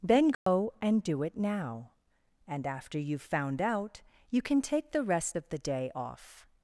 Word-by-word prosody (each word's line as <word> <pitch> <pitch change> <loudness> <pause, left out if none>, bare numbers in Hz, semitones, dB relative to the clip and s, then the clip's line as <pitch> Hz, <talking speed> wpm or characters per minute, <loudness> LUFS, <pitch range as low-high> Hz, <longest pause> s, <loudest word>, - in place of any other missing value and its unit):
"Then 260 +11 +8
go 190 -5 +2
and 215 0 +4
do 155 -6 0
it 160 +7 -3
now. 170 - -3 0.6
And, 140 -1 -5
after 135 +2 -5
you've 145 -1 -3
found 140 -3 -1
out, 210 0 -1 0.3
you 250 0 +4
can 275 +4 +3
take 300 +2 -1
the 300 -2 +2
rest 175 -4 +1
of 170 -1 -5
the 155 - -4
day 130 -2 -2
off." - - -9
185 Hz, 180 wpm, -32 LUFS, 145-225 Hz, 0.6 s, Then